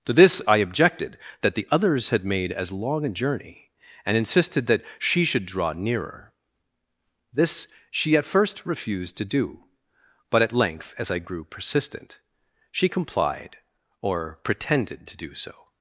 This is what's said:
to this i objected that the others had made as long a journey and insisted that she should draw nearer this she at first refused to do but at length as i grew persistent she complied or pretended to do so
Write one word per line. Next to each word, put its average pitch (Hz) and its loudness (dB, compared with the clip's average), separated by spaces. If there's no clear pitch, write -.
to 127 -2
this 170 8
i 107 6
objected 98 0
that 104 2
the 104 -4
others 160 2
had 98 0
made 92 -2
as 90 -6
long 131 -4
a 135 -2
journey 117 -6
and 104 2
insisted 120 0
that 113 2
she - 0
should 120 0
draw 87 -2
nearer 98 -6
this 156 0
she 156 2
at 147 2
first - 0
refused 95 -6
to 107 -4
do 101 -2
but 113 4
at 113 2
length 92 0
as 123 -6
i 90 0
grew 85 -8
persistent - -6
she - 0
complied 82 -4
or 85 -4
pretended 107 -2
to - -20
do 73 -12
so - -12